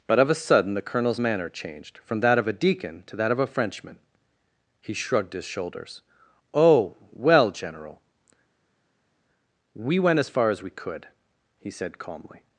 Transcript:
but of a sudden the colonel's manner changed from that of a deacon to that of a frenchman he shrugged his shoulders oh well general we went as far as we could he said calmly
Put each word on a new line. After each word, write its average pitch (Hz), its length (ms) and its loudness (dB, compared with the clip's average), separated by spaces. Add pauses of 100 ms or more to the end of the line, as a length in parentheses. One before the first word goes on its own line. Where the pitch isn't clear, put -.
but 110 120 4
of 135 100 6
a 156 60 2
sudden 101 380 2
the 101 80 -4
colonel's 120 400 -2
manner 104 300 -2
changed - 560 -14
from 110 160 -4
that 120 180 6
of 107 100 0
a 107 40 -2
deacon 95 540 -2
to 101 100 -14
that 110 140 -2
of 120 80 0
a 135 80 0
frenchman 104 500 -6 (840)
he - 120 -12
shrugged 98 400 -2
his 90 120 -8
shoulders - 580 -12 (520)
oh 147 420 6 (160)
well 135 380 4
general 78 500 -12 (1700)
we 135 260 -2
went 170 200 2
as 131 100 -2
far 113 200 2
as 95 140 -2
we 92 60 -10
could - 380 -12 (520)
he 104 100 -10
said 87 280 -10
calmly - 440 -16 (160)